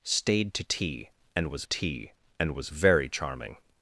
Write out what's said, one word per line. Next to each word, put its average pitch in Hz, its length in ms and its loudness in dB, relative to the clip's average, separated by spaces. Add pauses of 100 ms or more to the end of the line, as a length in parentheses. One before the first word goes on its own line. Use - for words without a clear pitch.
"Stayed 107 520 0
to - 80 -4
tea 69 480 -4 (240)
and 80 160 0
was - 140 -8
tea 71 500 -4 (240)
and 78 160 0
was 67 140 -6
very 78 400 6
charming." 64 480 -6 (240)